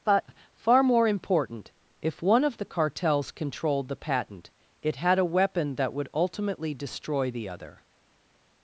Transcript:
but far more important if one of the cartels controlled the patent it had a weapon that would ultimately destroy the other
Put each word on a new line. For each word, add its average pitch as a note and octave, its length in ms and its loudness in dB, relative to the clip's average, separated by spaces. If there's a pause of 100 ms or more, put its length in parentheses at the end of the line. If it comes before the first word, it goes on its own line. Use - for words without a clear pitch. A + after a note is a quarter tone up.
but G3+ 220 4 (280)
far B3+ 300 4
more A#3+ 240 4
important D3+ 640 0 (300)
if D#3 200 -4
one G#3+ 220 4
of C#4+ 140 -2
the G3+ 80 -6
cartels D3+ 680 -2
controlled C#3+ 560 -4
the C3+ 80 -6
patent A#2 560 -6 (300)
it D3+ 160 -2
had F3+ 220 2
a F#3 60 2
weapon E3+ 500 0
that C3 180 -2
would C#3 200 -6
ultimately F3 600 -2
destroy C#3 580 -4
the A2+ 180 -6
other F2 340 -14 (800)